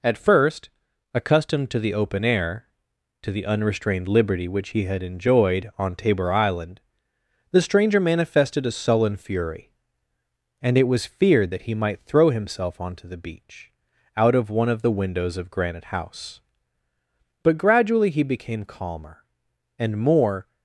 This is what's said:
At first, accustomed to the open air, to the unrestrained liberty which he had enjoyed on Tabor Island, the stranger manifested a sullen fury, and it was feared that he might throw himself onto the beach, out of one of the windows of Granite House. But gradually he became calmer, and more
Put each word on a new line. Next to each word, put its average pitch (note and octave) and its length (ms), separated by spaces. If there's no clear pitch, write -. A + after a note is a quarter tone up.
At A#2+ 140
first, D#3 520
accustomed D3 580
to B2 80
the G#2+ 140
open G2+ 320
air, G2+ 400
to - 100
the G2 140
unrestrained G#2 640
liberty G2 400
which G2 220
he G#2+ 180
had F#2 180
enjoyed F#2 760
on F#2+ 180
Tabor F#2 360
Island, F#2 500
the F3+ 100
stranger G3+ 380
manifested D#3 680
a A#2 60
sullen A2 440
fury, E2+ 560
and B2 160
it C3 100
was B2+ 180
feared B2 460
that F#2 120
he A2+ 120
might G#2+ 280
throw D#3+ 280
himself G2+ 520
onto F2+ 260
the F2+ 100
beach, - 540
out A#2+ 180
of A2 140
one A#2 200
of A2 120
the A#2+ 100
windows F2+ 460
of F2+ 140
Granite E2+ 340
House. - 560
But E3 140
gradually G#3+ 520
he D3 140
became A2+ 420
calmer, D#2+ 580
and A2 180
more A2+ 500